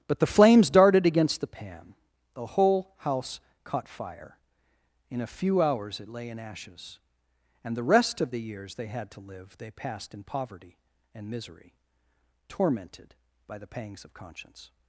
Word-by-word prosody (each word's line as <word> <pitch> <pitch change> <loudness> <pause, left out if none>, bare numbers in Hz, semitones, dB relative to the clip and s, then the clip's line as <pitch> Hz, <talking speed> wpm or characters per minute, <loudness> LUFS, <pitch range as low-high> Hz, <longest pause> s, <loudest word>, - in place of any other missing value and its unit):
But 145 -1 -3
the 160 - +2
flames 215 0 +8
darted 190 -1 +7
against 165 -2 +1
the 145 - -6
pan, 90 -9 -18 0.4
the 120 - -11
whole 195 +6 0
house 135 -4 -6 0.2
caught - - -7
fire, - - -15 0.7
in 120 - -7
a 115 - -8
few 190 - -2
hours 110 -10 -3
it 105 0 -18
lay 120 +1 -12
in 115 -1 -13
ashes, 110 -5 -16 0.6
and 115 - -7
the 120 - -7
rest 230 - +2
of - - -3
the 120 -2 -8
years 100 -4 -13
they 120 -3 -10
had 105 -2 -11
to 100 - -19
live 95 -1 -20
they 110 -1 -15
passed 105 -1 -12
in 100 -1 -16
poverty 100 -8 -11 0.4
and 105 0 -15
misery, 110 -8 -14 0.7
tormented - - -5 0.3
by 105 - -13
the 105 -1 -19
pangs 105 -3 -14
of - - -27
conscience. - - -19
120 Hz, 170 wpm, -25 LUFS, 105-160 Hz, 0.7 s, flames